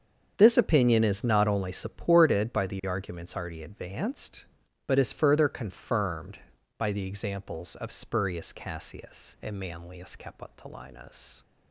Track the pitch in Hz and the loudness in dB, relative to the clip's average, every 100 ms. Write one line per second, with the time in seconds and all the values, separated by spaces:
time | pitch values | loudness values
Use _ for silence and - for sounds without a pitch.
0 | _ _ _ - 220 - 208 151 123 113 | _ _ _ 8 8 8 4 4 6 6
1 | 110 98 120 107 104 101 92 - - - | 4 2 2 4 4 2 0 -2 -4 -4
2 | - 170 156 104 113 110 98 98 95 92 | 4 6 6 4 0 -2 -2 -4 -4 -4
3 | - 87 85 98 87 82 78 104 90 101 | -6 -10 -8 -6 -6 -8 -12 -10 -10 -4
4 | 208 294 - - - _ _ _ - 135 | -4 -4 -8 -10 -18 _ _ _ 0 2
5 | 127 - 147 147 147 - 107 - - 113 | 2 2 2 4 2 -2 -8 -10 -2 0
6 | 98 80 85 - - _ _ _ 110 101 | 0 -4 -8 -16 -20 _ _ _ -2 -2
7 | 95 101 104 98 - 82 90 - 113 - | -4 -4 -4 -4 -8 -8 -6 -6 -6 -6
8 | - 113 98 85 - - 101 80 - - | -2 0 0 -2 -6 -6 -8 -6 -6 -8
9 | - - - - - 101 92 85 87 90 | -12 -10 -10 -10 -8 -6 -8 -8 -12 -12
10 | 90 - - - - - - - 139 - | -8 -8 -10 -14 -18 -16 -16 -14 -16 -16
11 | - - - - _ _ _ | -16 -12 -12 -14 _ _ _